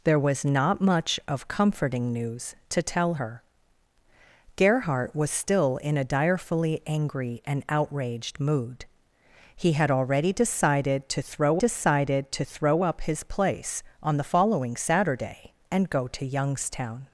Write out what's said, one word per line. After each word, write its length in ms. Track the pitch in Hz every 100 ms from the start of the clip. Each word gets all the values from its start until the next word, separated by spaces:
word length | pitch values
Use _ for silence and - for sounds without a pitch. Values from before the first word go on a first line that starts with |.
There 160 | - 151
was 240 | 143 135
not 380 | 143 139 147 196
much 380 | 190 165 - - -
of 200 | 143 -
comforting 640 | - 208 - 139 123 123
news 440 | 117 117 120 - - _
to 120 | -
tell 340 | 165 180 175
her. 300 | 160 113 120 _ _ _ _ _ _ _ _ - _ - -
Gerhardt 580 | 190 254 175 127 123
was 160 | 147 151
still 460 | - - 196 139 127
in 180 | 147 147
a 80 |
direfully 800 | 131 139 160 185 - 165 165 160 -
angry 560 | 156 151 139 123 117
and 200 | - 139 -
outraged 720 | 151 151 143 123 117 - -
mood. 440 | 143 151 120 127 - _ _ _ _ - - -
He 160 | 175
had 180 | 151 143
already 420 | 131 127 139 175
decided 760 | 196 233 - 156 143 139 135 -
to 140 | -
throw 380 | - - 147 165
decided 760 | 240 - 170 143 143 139 135
to 140 | -
throw 380 | 147 - 151 160
up 200 | 180 -
his 220 | - 151
place 580 | - - 190 110 - - - _
on 160 | 156 147
the 60 |
following 520 | 139 175 202 185 123 117
Saturday 760 | - 165 185 127 - - - _ _
and 200 | 190 190
go 180 | 143 127
to 180 | - 135
Youngstown. 840 | 135 139 139 - - 123 117 135